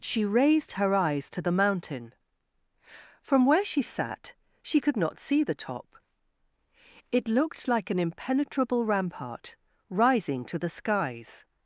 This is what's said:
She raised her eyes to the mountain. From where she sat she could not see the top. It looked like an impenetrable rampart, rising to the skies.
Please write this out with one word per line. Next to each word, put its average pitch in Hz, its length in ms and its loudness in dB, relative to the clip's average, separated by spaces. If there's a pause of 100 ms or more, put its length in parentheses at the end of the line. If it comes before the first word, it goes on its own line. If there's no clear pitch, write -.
She 214 220 0
raised 277 480 4
her 196 220 2
eyes 151 340 0
to 175 140 -6
the 175 80 0
mountain. 180 640 -2 (1040)
From 262 240 4
where 311 180 4
she 294 200 -2
sat - 500 -8 (300)
she - 180 0
could - 160 0
not 170 220 -2
see 294 240 0
the 160 120 -2
top. - 400 -10 (1160)
It 247 160 2
looked 262 400 0
like 233 240 0
an 180 80 2
impenetrable 247 840 0
rampart, 185 720 -4 (360)
rising 196 540 2
to - 120 -6
the 170 120 -2
skies. 143 760 -4 (200)